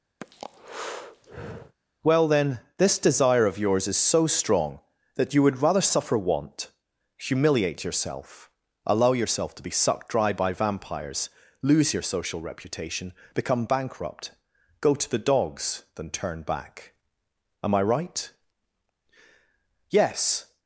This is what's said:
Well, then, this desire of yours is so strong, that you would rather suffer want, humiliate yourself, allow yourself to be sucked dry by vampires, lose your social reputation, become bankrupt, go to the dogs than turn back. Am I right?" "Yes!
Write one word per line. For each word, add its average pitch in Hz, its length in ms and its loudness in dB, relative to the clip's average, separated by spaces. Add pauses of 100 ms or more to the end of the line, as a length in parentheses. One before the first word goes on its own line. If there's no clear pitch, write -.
(2000)
Well, 160 240 4
then, 143 320 2 (180)
this 196 200 4
desire 127 480 4
of 98 140 0
yours 95 280 2
is 98 80 -2
so 165 300 2
strong, 80 540 0 (360)
that 135 200 0
you 143 80 6
would 131 180 4
rather 175 200 4
suffer - 360 0
want, 82 540 -2 (460)
humiliate 131 680 0
yourself, - 680 -8 (380)
allow 120 240 4
yourself 104 440 -2
to - 60 -18
be 90 80 -10
sucked - 400 -2
dry 107 240 2
by 92 180 0
vampires, 87 760 -4 (320)
lose 147 320 4
your 90 80 -2
social 87 400 -6
reputation, 82 720 -10 (200)
become 120 320 0
bankrupt, 131 720 -6 (460)
go 147 140 4
to 143 160 -4
the 127 80 -2
dogs 110 680 -2 (100)
than 80 160 -10
turn 82 320 -8
back. - 500 -10 (720)
Am 104 100 0
I 98 80 2
right?" 127 500 -2 (1600)
"Yes! - 640 0 (120)